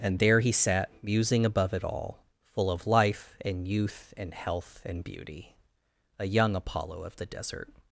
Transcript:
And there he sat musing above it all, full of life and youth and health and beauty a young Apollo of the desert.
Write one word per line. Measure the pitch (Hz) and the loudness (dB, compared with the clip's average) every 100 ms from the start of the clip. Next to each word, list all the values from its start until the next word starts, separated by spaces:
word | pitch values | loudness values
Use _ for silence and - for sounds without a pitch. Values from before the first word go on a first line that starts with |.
And | 101 92 | 0 4
there | 107 113 | 6 6
he | 120 | 4
sat | 113 107 92 95 - | 2 2 2 -2 -8
musing | 104 107 113 120 | 0 0 4 4
above | 113 104 92 | 4 2 0
it | 92 | -2
all, | 80 76 - - _ _ _ | -4 -6 -8 -12 _ _ _
full | - 95 | -2 0
of | 87 107 | 0 4
life | 113 104 101 - - | 4 4 0 -12 -8
and | - 92 90 | -6 -4 -2
youth | 104 104 - - | -2 -2 -6 -18
and | - 92 | -12 -12
health | - - 87 - - | -8 -6 -6 -8 -14
and | - 90 | -10 -8
beauty | 90 87 80 78 - _ _ _ _ _ _ - | -8 -12 -12 -14 -18 _ _ _ _ _ _ -8
a | |
young | 98 110 110 | 0 2 2
Apollo | 95 - - 82 85 | 0 -4 -6 -6 -10
of | 85 - | -12 -10
the | - | -10
desert. | - - - - - _ | -10 -10 -10 -12 -18 _